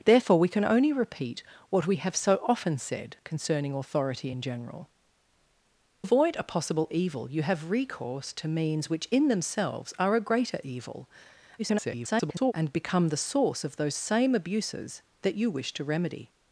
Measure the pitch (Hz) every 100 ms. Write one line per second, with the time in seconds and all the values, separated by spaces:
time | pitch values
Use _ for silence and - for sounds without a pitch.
0 | - 240 - 170 180 208 208 226 294 277
1 | 233 - 127 - - - _ 190 165 196
2 | 190 - - 196 - 240 - 143 - 120
3 | - - - 156 - 151 143 139 135 151
4 | 135 123 135 127 131 120 120 151 139 _
5 | _ _ _ _ _ _ _ _ _ _
6 | 196 247 330 - - 175 - 160 156 160
7 | 180 139 120 156 147 175 160 226 262 -
8 | 123 135 - - 156 160 160 156 147 165
9 | - 254 294 208 - - 165 - - -
10 | 185 226 202 233 240 - 135 123 120 -
11 | 127 - - - - - 220 214 - 120
12 | 120 214 143 - 262 160 156 165 - 180
13 | 165 147 - 285 214 - 147 - 151 -
14 | - 214 262 240 170 214 - - - -
15 | _ _ 190 202 233 139 123 - 143 156
16 | 175 - - _ _